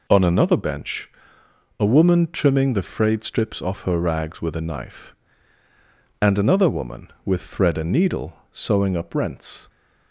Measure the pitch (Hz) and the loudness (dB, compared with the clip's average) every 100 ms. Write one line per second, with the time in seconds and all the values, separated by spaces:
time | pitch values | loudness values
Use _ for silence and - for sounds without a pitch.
0 | _ 101 90 90 - 156 78 73 - - | _ 4 4 2 2 0 -2 -6 -10 -12
1 | - _ - _ _ _ _ _ 104 131 | -12 _ -20 _ _ _ _ _ 2 4
2 | 175 170 170 - 143 135 135 107 - - | 6 4 0 0 0 2 2 0 -4 -2
3 | 110 110 - - 110 - 92 95 - 87 | 0 0 -2 -2 -2 -4 -6 -4 -2 0
4 | 85 80 80 - 82 80 82 71 - - | 0 -2 -4 -6 -6 -4 -6 -6 -10 -16
5 | - _ _ _ _ _ _ _ _ _ | -20 _ _ _ _ _ _ _ _ _
6 | _ _ 104 98 104 196 180 82 64 57 | _ _ 0 2 2 2 2 0 -6 -12
7 | - _ - 92 - - 90 80 80 123 | -16 _ -2 -2 -2 0 2 2 0 0
8 | 185 71 73 - _ - - 101 98 90 | 0 -2 -6 -14 _ -12 0 0 2 -2
9 | 87 151 101 69 - - - _ _ _ | -4 -4 -4 -6 -12 -14 -18 _ _ _
10 | _ | _